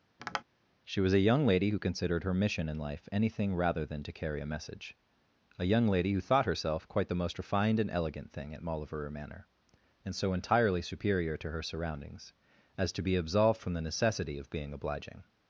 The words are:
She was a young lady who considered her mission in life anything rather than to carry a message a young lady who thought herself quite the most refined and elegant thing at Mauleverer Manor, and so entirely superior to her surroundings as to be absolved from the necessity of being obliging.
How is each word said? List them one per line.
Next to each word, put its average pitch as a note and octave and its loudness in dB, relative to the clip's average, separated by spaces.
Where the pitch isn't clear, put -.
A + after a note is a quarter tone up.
She - -2
was F#2+ 6
a G2 6
young C3 6
lady G2 4
who G2+ -2
considered F2 0
her F#2+ 0
mission F2+ 0
in D2+ -4
life D2 -6
anything G#2 0
rather E2 2
than D2 -8
to F2 -8
carry D2+ -4
a C#2+ -6
message - -8
a F#2 -2
young A2 4
lady F#2+ 4
who F#2+ 2
thought C3 2
herself D#2 -2
quite G2 0
the F2+ 0
most F2 -4
refined G#2+ 2
and G#2 0
elegant D#2 -4
thing D2 -10
at - -12
Mauleverer D2+ -6
Manor, D2 -12
and F#2+ -6
so F#2+ 0
entirely F#2+ 4
superior E2+ 0
to E2 -6
her D#2 -4
surroundings D#2+ -8
as F#2 0
to - -4
be F#2 0
absolved G2+ 4
from F2+ -4
the D#2+ -2
necessity D#2 -2
of C#2+ -10
being D2 -6
obliging. D2 -8